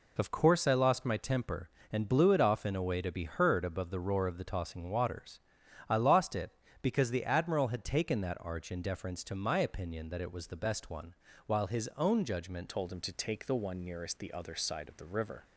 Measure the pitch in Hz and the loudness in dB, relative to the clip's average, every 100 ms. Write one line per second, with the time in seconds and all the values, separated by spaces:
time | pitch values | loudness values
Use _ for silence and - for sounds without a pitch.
0 | _ - 101 - 160 170 147 131 131 123 | _ -4 -2 6 6 6 4 4 4 4
1 | 131 107 - 131 - 85 85 _ - 110 | 0 -2 0 -2 0 -6 -6 _ -4 -2
2 | 107 127 180 190 113 110 104 95 90 90 | 2 6 8 8 6 4 0 -2 0 0
3 | 90 87 80 - 180 98 87 85 90 92 | -2 -4 -6 2 2 4 0 -2 -4 -4
4 | 92 98 92 87 92 92 82 - 87 107 | 0 0 0 -2 -4 -4 -4 -8 -4 -2
5 | 123 - - - _ _ - - - 110 | -2 -4 -12 -20 _ _ -20 -20 -2 2
6 | 123 175 - 95 82 _ _ - 131 - | 6 6 4 -4 -6 _ _ -4 0 2
7 | 123 123 - 139 165 156 123 117 - 143 | 2 0 2 0 2 0 0 -2 0 0
8 | 170 120 90 - 85 82 - 90 92 92 | 2 0 0 -4 -4 -6 -4 -4 -2 -4
9 | 92 90 - 98 104 175 160 - 87 82 | -4 -8 -6 -4 -2 0 0 -2 -6 -6
10 | 80 87 90 87 - 82 110 107 - 78 | -6 -6 -6 -8 -10 -4 -2 -2 -6 -10
11 | 85 - - - - 107 101 117 110 - | -10 -18 -20 -20 -2 0 0 -2 -4 0
12 | 170 233 135 90 87 90 90 107 90 90 | 2 2 0 -2 -4 -8 -6 -4 -4 -6
13 | - - - 107 - 127 101 92 87 85 | -8 -6 -4 -4 -2 -2 -2 -6 -6 -8
14 | 85 - 98 87 85 82 - 80 78 - | -8 -8 -8 -8 -8 -4 -4 -4 -8 -14
15 | 82 101 104 - - | -6 -4 -4 -8 -14